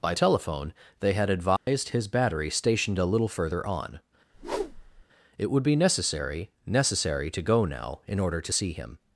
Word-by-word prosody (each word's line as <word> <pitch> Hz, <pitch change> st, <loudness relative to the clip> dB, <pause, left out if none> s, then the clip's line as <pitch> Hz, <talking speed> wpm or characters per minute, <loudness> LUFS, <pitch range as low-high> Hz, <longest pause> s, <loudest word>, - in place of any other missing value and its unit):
By -, -, 0 dB
telephone 75 Hz, -1 st, +1 dB, 0.3 s
they 100 Hz, 0 st, +3 dB
had 105 Hz, 0 st, +1 dB
advised 95 Hz, +9 st, +1 dB
his 120 Hz, -3 st, -1 dB
battery 100 Hz, -10 st, 0 dB
stationed 105 Hz, -4 st, +1 dB
a 90 Hz, -, +3 dB
little 110 Hz, +5 st, +2 dB
further 85 Hz, -7 st, -3 dB
on; -, -, -6 dB, 1.4 s
it -, -, -3 dB
would 135 Hz, -1 st, +2 dB
be 150 Hz, +1 st, +4 dB
necessary 85 Hz, -, +1 dB
necessary 95 Hz, -, +2 dB
to 95 Hz, -, -5 dB
go 115 Hz, +6 st, +4 dB
now 65 Hz, -8 st, -7 dB
in 100 Hz, -1 st, -3 dB
order 85 Hz, -3 st, -1 dB
to -, -, -7 dB
see -, -, +1 dB
him. -, -, -12 dB
95 Hz, 165 wpm, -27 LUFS, 80-115 Hz, 1.4 s, be